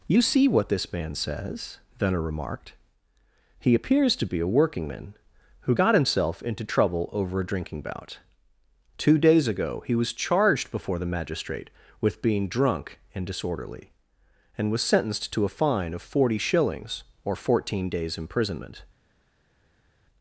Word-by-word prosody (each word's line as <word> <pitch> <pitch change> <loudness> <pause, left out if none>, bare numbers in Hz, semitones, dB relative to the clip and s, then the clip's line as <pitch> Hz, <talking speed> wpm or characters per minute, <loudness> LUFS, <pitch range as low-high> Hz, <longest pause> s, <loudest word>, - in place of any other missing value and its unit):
"You 210 +9 +6
see 270 +3 +5
what 155 - +3
this 100 -3 -1
man 80 -3 -5
says?" 75 - -5 0.2
Venner 95 -4 +1
remarked. 75 -3 -7 0.8
"He 125 - +3
appears 265 - +4
to - - -2
be 90 -2 -3
a 85 - -1
workingman 100 - 0 0.5
who - - +2
got - - +4
himself 85 +4 +2
into 115 -1 -5
trouble 85 -5 +1
over 95 -2 -2
a 95 - -3
drinking 90 -6 -5
bout. - - -10 0.8
Two 155 +1 +5
days 160 -3 +6
ago 105 - -3
he 120 - 0
was 120 0 +1
charged 200 +4 +2
before 100 -6 -4
the 90 0 -4
magistrate 85 -2 -6 0.3
with 110 0 0
being 100 -4 +1
drunk 125 +7 -1
and 95 -3 -5
disorderly, 90 -2 -7 0.7
and 105 0 0
was 115 +1 0
sentenced 105 -2 +1
to 105 - +1
a 100 - 0
fine 100 - 0
of 85 - -8
forty 125 -6 +1
shillings - - 0 0.2
or - - -2
fourteen 95 -2 0
days' 80 -2 -4
imprisonment. 80 -1 -4
100 Hz, 150 wpm, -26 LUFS, 85-120 Hz, 0.8 s, You